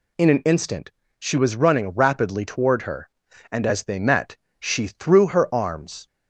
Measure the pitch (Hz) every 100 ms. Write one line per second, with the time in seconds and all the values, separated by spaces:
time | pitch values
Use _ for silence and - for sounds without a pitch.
0 | _ - 165 143 156 170 - 92 - _
1 | _ _ - 143 131 110 165 139 98 90
2 | 135 139 104 98 104 - 127 123 - 69
3 | - _ _ - - 120 110 104 - 95
4 | 110 127 - - _ _ - - 104 _
5 | - 190 190 180 - 123 98 80 80 -
6 | - _